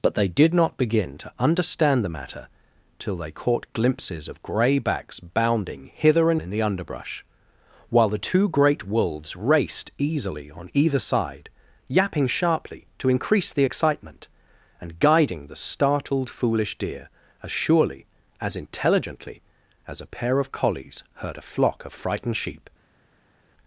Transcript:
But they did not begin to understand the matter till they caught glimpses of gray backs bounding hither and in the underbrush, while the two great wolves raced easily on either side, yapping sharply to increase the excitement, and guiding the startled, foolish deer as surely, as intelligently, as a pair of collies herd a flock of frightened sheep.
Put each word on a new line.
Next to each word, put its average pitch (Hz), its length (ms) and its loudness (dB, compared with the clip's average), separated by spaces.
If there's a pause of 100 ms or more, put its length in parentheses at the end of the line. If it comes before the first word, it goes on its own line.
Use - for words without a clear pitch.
But - 140 2
they 104 120 2
did 147 260 4
not 170 240 2
begin 104 420 0
to - 200 -12
understand 143 640 2
the 90 60 -2
matter 69 380 -10 (520)
till 98 180 -4
they 80 140 -8
caught - 420 -2
glimpses 104 540 -2
of 78 160 -12
gray 120 360 2
backs 95 400 -4
bounding 90 720 -2
hither 160 360 4
and 160 120 0
in 87 100 -8
the 107 120 0
underbrush, 90 640 -4 (640)
while 117 200 4
the 104 100 -2
two 190 300 2
great 143 380 4
wolves 90 480 -2
raced 117 640 0
easily 98 560 -2
on 85 180 -12
either 143 260 4
side, 76 500 -2 (400)
yapping 156 380 2
sharply - 600 -2 (120)
to 131 100 2
increase 131 440 2
the 139 120 2
excitement, - 680 -2 (500)
and 85 200 -10
guiding 139 480 4
the 82 100 -14
startled, 139 720 0
foolish 110 480 0
deer 71 320 -6 (340)
as - 80 -10
surely, 117 560 0 (320)
as 101 160 -2
intelligently, 95 840 -2 (460)
as 73 120 -8
a - 80 -12
pair 127 320 0
of 139 120 -2
collies 71 520 -2 (140)
herd - 220 -8
a - 100 -16
flock - 380 0
of - 60 -12
frightened 104 440 -2
sheep. - 320 -8 (1000)